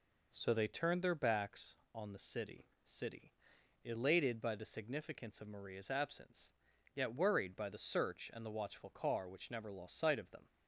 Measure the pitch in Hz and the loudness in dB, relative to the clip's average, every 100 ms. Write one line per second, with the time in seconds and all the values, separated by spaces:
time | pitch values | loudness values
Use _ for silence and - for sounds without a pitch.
0 | _ _ _ - - 113 107 - 170 180 | _ _ _ -2 2 4 2 2 2 4
1 | 180 165 123 107 101 - - - _ 113 | 2 4 4 4 2 -6 -10 -14 _ -6
2 | 104 95 - - 82 - - _ - - | -6 -6 -4 -2 -4 -8 -18 _ -12 -6
3 | 123 - - _ - - _ _ 123 113 | -4 -6 -18 _ -20 -20 _ _ -6 0
4 | 135 170 139 117 117 107 107 - 110 143 | 4 6 4 2 0 -2 -4 -6 -4 -4
5 | 151 - 113 - 107 104 98 95 101 135 | -4 -8 -8 -8 -8 -8 -8 -8 -2 -2
6 | 147 - - - - _ _ _ _ - | -2 -4 -12 -12 -14 _ _ _ _ -2
7 | 127 123 196 170 95 95 101 101 - 185 | 0 4 6 6 2 -2 -4 -2 0 2
8 | 110 90 - 117 113 107 104 - 101 - | 2 -2 -10 -6 -4 -2 -4 -6 -14 -2
9 | 151 113 92 92 - 117 107 98 87 - | 2 2 0 -8 -6 -6 -4 -8 -8 2
10 | 160 131 92 - - _ | 4 4 -2 -14 -18 _